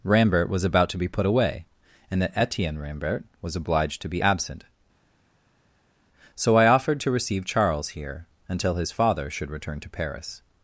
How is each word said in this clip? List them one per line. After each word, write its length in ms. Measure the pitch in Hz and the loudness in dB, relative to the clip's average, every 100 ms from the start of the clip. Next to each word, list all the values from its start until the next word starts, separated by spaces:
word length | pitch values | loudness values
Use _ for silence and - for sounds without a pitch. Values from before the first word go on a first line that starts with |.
Rambert 460 | 95 110 110 87 85 | 4 4 6 4 2
was 140 | 92 | 0
about 260 | 90 90 87 | 2 2 2
to 80 | 92 | 0
be 100 | 90 | -4
put 200 | - 98 | 0 0
away, 400 | 120 101 64 - _ _ _ _ | 2 0 -2 -16 _ _ _ _
and 100 | 95 | -2
that 100 | 90 | 0
Etienne 440 | - 123 - 85 76 | 0 -2 -2 -4 -4
Rambert 440 | 73 76 76 107 - _ | -8 -6 -4 -4 -8 _
was 140 | 92 | -8
obliged 460 | 85 80 80 78 - | -6 0 0 0 -4
to 80 | 80 | -6
be 140 | 85 | 0
absent, 440 | 101 95 - 71 - _ _ _ _ _ _ _ _ _ _ _ _ _ _ _ - - | 2 0 -4 -12 -18 _ _ _ _ _ _ _ _ _ _ _ _ _ _ _ -20 -4
so 180 | - | 4
I 140 | 113 113 | 6 8
offered 340 | 131 - 147 | 6 2 -2
to 100 | 139 | 0
receive 320 | 127 - 98 | -2 -2 -4
Charles 460 | 92 113 98 76 73 | -2 2 2 0 -4
here 380 | - 71 76 - _ - | -10 -10 -10 -16 _ -6
until 260 | 92 92 | -2 0
his 180 | 87 82 | 0 -4
father 380 | - 113 90 71 | 0 0 0 -4
should 200 | - 73 | -8 -8
return 280 | 76 - 73 | -8 -8 -10
to 80 | - | -10
Paris. 540 | - 78 - - - _ _ | -8 -6 -8 -14 -18 _ _